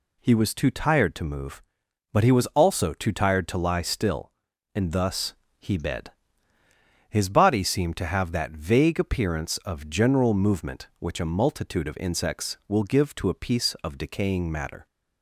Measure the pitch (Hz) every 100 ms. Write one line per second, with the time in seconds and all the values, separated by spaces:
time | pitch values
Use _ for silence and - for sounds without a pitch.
0 | _ _ - 113 110 - 139 - 147 156
1 | 95 - 80 71 69 - _ _ _ _
2 | _ 107 120 127 117 - 180 - 87 71
3 | - 90 98 95 87 92 87 87 - -
4 | 107 69 - _ _ _ _ 104 90 90
5 | 92 - - _ _ _ - 95 73 60
6 | - _ _ _ _ _ _ _ _ _
7 | _ 107 95 117 190 120 90 - 85 82
8 | 85 98 87 85 69 78 76 120 160 160
9 | - - 95 80 82 - - 80 76 78
10 | 120 139 123 101 101 95 71 64 - _
11 | 85 - 82 87 139 - - 92 76 -
12 | 90 85 82 - - - - 101 98 135
13 | 143 - 95 - - 120 - - 82 69
14 | 82 - 98 92 85 78 69 - - _
15 | _ _